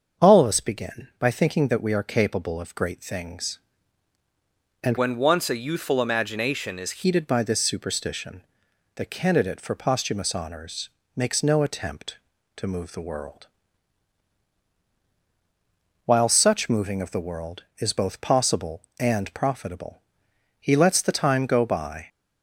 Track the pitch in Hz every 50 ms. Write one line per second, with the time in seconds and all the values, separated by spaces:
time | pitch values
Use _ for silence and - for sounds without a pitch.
0 | _ _ _ _ 170 185 214 190 139 110 - - - - 101 - 95 - - -
1 | 120 - _ _ - 123 - - 170 151 - 165 147 123 123 110 - 110 107 104
2 | 101 - - 120 104 98 - 98 87 87 82 85 87 - - - 90 87 87 _
3 | - - 104 92 87 85 87 92 - - - _ _ _ _ _ _ _ _ _
4 | _ _ _ _ _ _ _ _ _ _ _ _ _ _ _ _ - 123 117 123
5 | 123 123 123 117 131 151 170 175 - - 131 117 120 139 165 165 - - 139 127
6 | 120 117 117 113 113 107 110 107 113 135 143 - - 104 92 92 92 87 - -
7 | - 185 175 175 156 - 127 120 113 - 110 - - - - 95 - 95 - -
8 | - 82 78 - - - - 90 _ _ _ _ _ _ _ _ _ _ _ -
9 | 117 _ - - - 180 180 147 98 95 82 - - - 107 - - 139 127 120
10 | - - 113 101 92 - - 92 80 82 85 80 80 85 - - - - _ _
11 | _ _ _ - 127 120 - - - 147 151 151 147 143 - - - 76 73 -
12 | - - - _ _ _ _ _ _ _ _ - - 98 92 87 87 87 - 92
13 | 82 85 78 73 71 69 - _ - _ _ _ _ _ _ _ _ _ _ _
14 | _ _ _ _ _ _ _ _ _ _ _ _ _ _ _ _ _ _ _ _
15 | _ _ _ _ _ _ _ _ _ _ _ _ _ _ _ _ _ _ _ _
16 | _ - 120 117 117 113 - - - 208 214 - - - 123 107 98 98 101 95
17 | 92 - - 95 82 87 85 82 82 82 87 - _ _ _ - 117 104 - -
18 | 98 95 - - - - 135 131 123 - - 90 90 80 80 - _ _ _ -
19 | 127 120 117 104 98 - _ - - 135 131 - - 95 87 87 - 82 - _
20 | _ _ _ _ _ _ _ _ _ _ _ _ _ - 139 143 165 185 - -
21 | - - - - - 143 131 131 131 127 131 120 120 110 98 82 76 73 76 80
22 | - - _ _ _ _ _ _